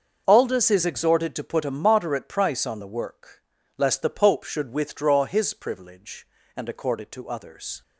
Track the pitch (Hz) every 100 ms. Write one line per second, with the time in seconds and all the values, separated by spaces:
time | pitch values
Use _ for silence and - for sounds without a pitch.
0 | _ _ - 214 254 254 - 196 170 139
1 | 165 165 160 131 - 165 147 135 190 220
2 | 170 139 - - 185 127 127 107 101 113
3 | 110 _ - - _ _ _ - 139 -
4 | 156 - 208 160 - 156 135 131 147 -
5 | 151 143 131 202 202 - - 95 90 92
6 | 101 - _ _ _ - 117 - 135 110
7 | 107 131 120 117 85 80 - - _